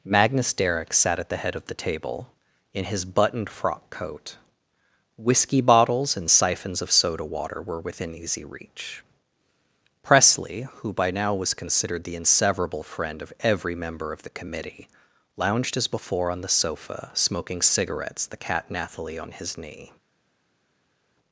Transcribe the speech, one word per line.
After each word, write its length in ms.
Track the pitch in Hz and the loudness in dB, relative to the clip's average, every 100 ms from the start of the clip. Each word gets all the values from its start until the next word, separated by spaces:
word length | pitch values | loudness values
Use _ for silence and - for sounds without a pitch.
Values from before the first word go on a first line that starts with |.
Magnus 480 | 95 101 113 131 120 | 4 6 6 4 0
Derrick 420 | - 92 85 80 | 2 2 2 0
sat 260 | - 90 85 | 2 2 0
at 100 | 87 | -2
the 80 | - | -4
head 180 | 95 | -4
of 120 | 82 - | -6 -8
the 80 | |
table, 580 | - - 78 69 60 127 _ _ _ _ | -6 -4 -4 -4 -8 -10 _ _ _ _
in 120 | 98 | -8
his 200 | 92 101 | -4 -4
buttoned 460 | 92 90 104 123 101 | 0 4 4 2 -6
frock 400 | - 90 - _ | -2 -2 -2 _
coat. 460 | - 80 76 - - _ _ _ _ _ _ _ | -8 -8 -8 -14 -18 _ _ _ _ _ _ _
Whiskey 460 | - 113 123 - 135 | -2 2 4 4 4
bottles 560 | 127 117 117 123 139 - | 8 8 8 2 0 -2
and 140 | 82 | 4
siphons 520 | - 92 87 - 90 | 6 6 0 -4 -6
of 80 | - | 2
soda 360 | - 90 80 | 4 4 -2
water 360 | 78 78 76 - | -6 -4 -6 -6
were 200 | - 82 | -6 -6
within 340 | 85 - 87 | -6 -6 -8
easy 300 | 82 80 - | -6 -6 -6
reach. 580 | 76 - - - - - _ _ _ _ _ _ _ _ _ _ | -8 -14 -14 -14 -12 -14 _ _ _ _ _ _ _ _ _ _
Presley, 680 | - 139 - - 87 101 131 - | 6 8 8 2 -4 -8 -10 -8
who 160 | 110 | -4
by 180 | 95 92 | 0 0
now 240 | 95 104 | 0 0
was 180 | 98 92 | 0 -2
considered 520 | - 85 - - 87 | -4 -2 -2 -2 -4
the 100 | 85 | -6
inseverable 680 | 85 85 - 101 92 87 - | -2 2 4 4 2 -2 -4
friend 380 | - - 80 78 | -8 -6 -6 -6
of 120 | 78 - | -12 -2
every 340 | 117 98 87 | 0 2 -2
member 380 | 87 82 80 78 | -4 -6 -6 -8
of 100 | 78 | -8
the 60 | - | -10
Committee, 580 | - 82 82 82 - - _ _ _ _ | -12 -10 -8 -10 -14 -20 _ _ _ _
lounged 400 | - 95 113 127 | -2 0 0 0
as 120 | 131 - | -2 -2
before 440 | 117 - 92 87 | -4 -2 -2 0
on 80 | 90 | -2
the 80 | 90 | -2
sofa, 640 | - 85 76 - - - | 0 0 -4 -8 -12 -8
smoking 480 | - - 90 - 90 | -4 -2 -2 -4 0
cigarettes, 640 | - - 85 76 71 - | 2 2 0 -4 -6 -6
the 120 | - - | -8 -8
cat 340 | - 85 - | -4 -4 -2
Nathalie 480 | 90 80 - 80 80 | -6 -6 -8 -8 -8
on 120 | - | -10
his 240 | - 87 - | -10 -10 -10
knee. 340 | 78 - - _ _ _ _ _ _ _ _ _ _ _ _ _ _ | -12 -16 -20 _ _ _ _ _ _ _ _ _ _ _ _ _ _